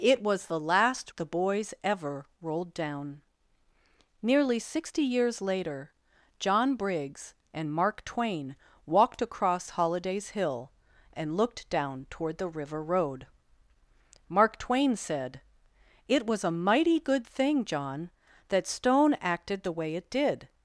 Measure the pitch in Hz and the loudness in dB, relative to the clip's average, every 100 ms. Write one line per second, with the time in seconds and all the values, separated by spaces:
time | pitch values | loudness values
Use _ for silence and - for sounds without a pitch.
0 | 226 254 208 196 - 165 156 185 233 254 | 6 4 4 0 0 -4 2 4 4 0
1 | - - 160 170 185 202 208 - 190 202 | -10 -10 -4 0 0 0 -4 -4 -2 -2
2 | 147 139 139 _ 165 156 180 170 151 143 | -4 -8 -12 _ -6 -4 -4 -6 -4 -4
3 | 143 143 _ _ _ _ _ _ _ _ | -8 -12 _ _ _ _ _ _ _ _
4 | _ _ 214 277 269 233 - 320 - - | _ _ 2 2 4 0 -2 -6 -4 -2
5 | 277 247 240 226 190 190 170 139 143 _ | 0 2 0 0 -2 -2 -4 -8 -12 _
6 | _ _ _ _ 196 202 262 247 196 175 | _ _ _ _ 0 2 2 0 0 -2
7 | 139 139 - _ _ - 156 156 196 - | -4 -10 -18 _ _ -6 -4 0 0 -2
8 | - - 233 170 135 135 _ _ - 175 | -8 -4 -2 -4 -6 -14 _ _ 2 4
9 | 240 - 226 - 190 175 - - 165 175 | 4 2 -6 0 0 0 -4 0 0 0
10 | 185 196 202 208 170 123 127 _ _ _ | -2 -6 -6 -2 -2 -2 -10 _ _ _
11 | _ - 156 170 233 - - 165 143 131 | _ -8 -2 0 0 -2 -2 -2 -2 -6
12 | 139 - 160 165 185 160 143 156 156 185 | -12 -6 -6 -4 -6 -6 -6 -6 0 0
13 | 151 131 131 _ _ _ _ _ _ _ | 0 -4 -14 _ _ _ _ _ _ _
14 | _ - _ 180 214 - - 247 277 220 | _ -20 _ 4 4 2 -2 2 2 2
15 | - 151 131 131 _ _ _ _ _ _ | -2 -4 -4 -10 _ _ _ _ _ _
16 | - 269 220 214 180 165 185 247 330 320 | 0 0 2 0 0 0 4 4 4 2
17 | - 269 226 - 269 294 214 151 139 139 | 2 0 0 -2 2 2 0 -4 -4 -6
18 | 175 _ _ _ _ 190 185 - 254 262 | -10 _ _ _ _ 0 0 -2 4 6
19 | 302 285 180 175 - 196 185 165 160 165 | 4 4 0 -2 -4 -4 -4 -4 -4 -4
20 | - 254 285 127 - _ | -4 0 0 0 -8 _